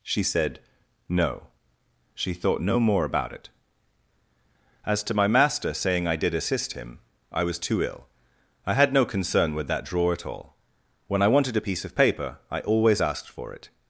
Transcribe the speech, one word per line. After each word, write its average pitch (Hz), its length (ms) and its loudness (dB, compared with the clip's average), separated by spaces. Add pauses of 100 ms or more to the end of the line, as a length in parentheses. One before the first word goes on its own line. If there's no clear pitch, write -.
She - 200 -2
said 78 360 -2 (480)
'No, 78 400 0 (680)
she - 180 -4
thought 92 280 0
no 98 180 0
more 104 260 2
about 65 280 -4
it.' - 160 -18 (1400)
As 104 180 0
to - 100 -4
my 101 140 4
master 120 460 2
saying 87 340 0
I 82 80 2
did 82 180 0
assist - 400 -4
him, 60 260 -12 (320)
I 85 120 -2
was 87 160 -2
too 101 240 0
ill. 50 240 -6 (580)
I 98 100 0
had 135 180 4
no 139 100 4
concern 90 520 0
with 76 120 -2
that 78 180 -2
drawer 87 280 0
at - 120 -8
all; 50 300 -12 (520)
when 98 140 0
I 101 60 6
wanted 131 300 2
a 110 40 4
piece 95 240 -4
of - 120 -10
paper 78 420 0 (120)
I 80 100 -4
always 110 420 4
asked 73 300 -2
for 55 240 -10
it." - 160 -20 (200)